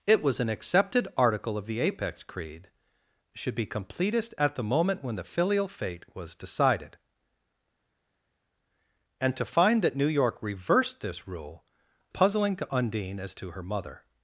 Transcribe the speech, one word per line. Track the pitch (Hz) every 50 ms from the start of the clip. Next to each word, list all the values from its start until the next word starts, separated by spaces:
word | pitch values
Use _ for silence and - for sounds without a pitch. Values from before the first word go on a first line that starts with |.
| _
It | - 214 - 151
was | 143 123 -
an | 123 113
accepted | 110 - - - - 185 196 190 - 247 196 - -
article | - 127 117 110 101 - 117 104
of | 104 98
the | 110 113 113
Apex | 135 175 - - 101 87 80 - -
creed | - - 92 82 78 76 85 92 _ _ _ _ _ _ _ _ _ _ _ _ _ _
should | - - 131 107
be | 123 110
completest | - - 110 98 _ - - 180 208 202 233 214 - -
at | - 147 143 -
the | - 113
moment | 104 123 151 170 - - 113 135
when | 127 110
the | 98 85
filial | - - - 175 196 202 202 196
fate | 185 - - 117 92 87 87 - - _
was | 92 87 87 -
decided; | _ - - - - 143 131 113 90 82 82 - _ _ _ _ _ _ _ _ _ _ _ _ _ _ _ _ _ _ _ _ _ _ _ _ _ _ _ _ _ _ _ _ _ _ _ _ _ _ _ _ _ _ _ _ _
and | 131 131 127
to | - 120
find | - - 170 175 214 233 226
that | 180 151 -
New | 135 139 156
York | 156 143 131 117 - -
reversed | - 107 101 95 92 - 180 254 247 - - _
this | - 98 85 - - 95
rule | 92 82 76 73 82 - _ _ _ _ _ _ _ _ _
puzzling | _ - - 180 202 196 214 208 202 190
to | 185 - - 139
Undine | 127 123 113 104 107 98 92 98 98
as | 95 98 -
to | - 95 90
her | 82 95 87
mother. | 90 104 101 87 69 65 - _ _ _ _